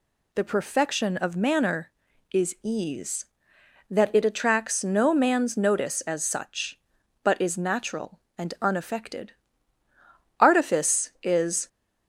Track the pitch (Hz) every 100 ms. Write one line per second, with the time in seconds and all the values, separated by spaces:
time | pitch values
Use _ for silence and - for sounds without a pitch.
0 | _ _ _ - 196 208 - 262 277 -
1 | 208 180 180 175 240 311 208 165 165 _
2 | _ _ _ 190 175 - 208 226 165 135
3 | - - - _ _ _ _ _ _ 196
4 | 208 214 214 220 233 226 220 - 190 196
5 | 269 320 254 254 240 226 202 202 - -
6 | - 156 - 131 147 - - - _ _
7 | _ _ 202 - 185 175 175 226 - 156
8 | - - _ - 175 - 196 185 - 226
9 | 220 - 208 _ _ _ _ _ _ _
10 | - _ _ _ 294 349 - 165 147 -
11 | - _ 180 175 170 170 - _ _ _